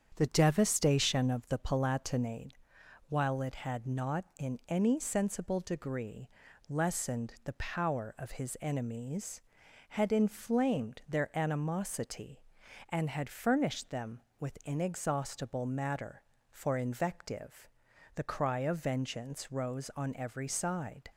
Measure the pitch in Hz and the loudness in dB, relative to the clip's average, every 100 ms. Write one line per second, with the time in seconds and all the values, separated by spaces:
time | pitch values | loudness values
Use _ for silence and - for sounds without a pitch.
0 | _ - 151 - 156 151 214 - 151 139 | _ 0 4 8 8 8 4 6 6 6
1 | - 135 127 123 - - - 135 135 131 | 4 4 2 2 -2 -4 2 2 4 0
2 | - 127 117 113 131 - - - - - | 0 0 0 -4 -12 -18 -20 -20 -20 -20
3 | - 147 139 135 131 - 135 123 123 131 | -2 2 2 2 -2 -4 -4 -4 -2 -2
4 | 131 156 - - 135 123 - 175 214 285 | 0 -2 -4 -6 -6 -6 -2 2 4 2
5 | - 202 202 - 185 185 180 170 139 131 | 2 0 0 -2 -2 -2 -2 -4 -2 -4
6 | 110 117 127 - - - - 147 170 - | -4 -10 -16 -18 -20 -20 -6 0 0 0
7 | - 120 117 - - - - - 170 135 | -2 -2 -4 -6 -10 -6 -6 0 0 0
8 | 107 - 131 - 127 - 151 139 120 113 | -4 -8 -10 -6 -6 -4 -2 0 -2 -4
9 | 123 170 - - _ _ - - - - | -4 -6 -6 -12 _ _ -20 -20 -8 0
10 | 208 214 214 - - 233 262 180 113 123 | 4 6 4 2 0 4 4 2 -2 -8
11 | - 151 147 160 156 147 151 175 202 - | -2 0 2 2 2 2 0 -2 -2 -4
12 | 117 - 110 135 - - - - - 165 | -4 -6 -10 -14 -20 -20 -20 -20 -4 -2
13 | 156 156 135 - 233 226 185 - - 127 | 0 -2 -6 0 4 4 4 -2 -6 -4
14 | 113 120 _ _ 139 - - 143 185 170 | -4 -8 _ _ -6 -6 -4 -2 -2 -2
15 | - 143 139 - 131 127 127 131 139 143 | 0 0 -2 -6 -6 -4 -2 -2 -2 -2
16 | 110 - _ _ _ - 147 131 123 120 | -6 -12 _ _ _ -4 0 0 0 0
17 | 175 - - 110 - - - _ _ - | -2 -2 -8 -8 -8 -18 -20 _ _ -20
18 | - - - - 139 127 139 170 147 131 | -12 -8 -8 0 0 2 0 0 0 0
19 | 131 117 123 139 - 135 127 131 139 - | -2 -4 -8 -10 -6 -4 -2 -4 -6 -4
20 | 135 131 127 131 135 - 175 180 131 139 | -4 -2 -6 -4 -4 -2 0 -2 -4 -8
21 | - | -18